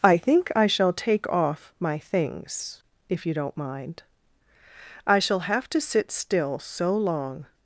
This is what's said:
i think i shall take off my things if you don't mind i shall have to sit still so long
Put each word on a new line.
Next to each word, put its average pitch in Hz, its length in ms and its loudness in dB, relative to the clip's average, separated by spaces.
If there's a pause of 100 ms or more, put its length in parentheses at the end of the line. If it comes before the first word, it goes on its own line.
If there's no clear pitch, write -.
i 180 140 8
think 320 380 2
i 220 120 4
shall 185 260 2
take - 360 -2
off 156 500 -2
my 156 200 -2
things - 800 -6 (260)
if - 180 -6
you 165 80 -2
don't 147 220 -4
mind 135 480 -10 (1000)
i 202 140 6
shall 190 220 0
have 208 280 -4
to 311 120 0
sit - 300 0
still 139 480 -2
so 175 360 -2
long 151 500 -2 (200)